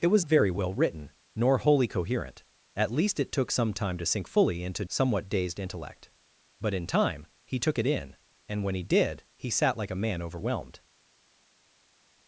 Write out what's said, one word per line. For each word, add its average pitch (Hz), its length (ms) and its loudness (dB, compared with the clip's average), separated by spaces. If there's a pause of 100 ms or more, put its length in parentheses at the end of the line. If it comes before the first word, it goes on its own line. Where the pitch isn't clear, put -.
It 170 60 2
was 190 180 4
very 139 260 6
well 92 240 0
written, 101 380 -2 (240)
nor 123 220 4
wholly 135 280 4
coherent; 90 560 -4 (340)
at 104 140 2
least 151 300 0
it 131 120 -2
took 131 200 0
some 113 200 0
time 95 260 -2
to 82 80 -4
sink - 200 -2
fully 95 380 2
into 92 240 -4
Somewhat 107 400 0
dazed 92 320 -2
intellect; 90 500 -10 (480)
but 104 160 -2
in 87 120 -2
time 87 420 -2 (180)
he 127 140 -4
took - 180 0
it 113 80 0
in, 82 300 -2 (320)
and 104 160 -4
when 95 120 0
he 92 60 -2
did 104 420 0 (120)
he 127 140 -8
sat 135 260 0
like 104 140 -6
a 92 60 -4
man 95 260 -2
overwhelmed. 85 580 -6 (1500)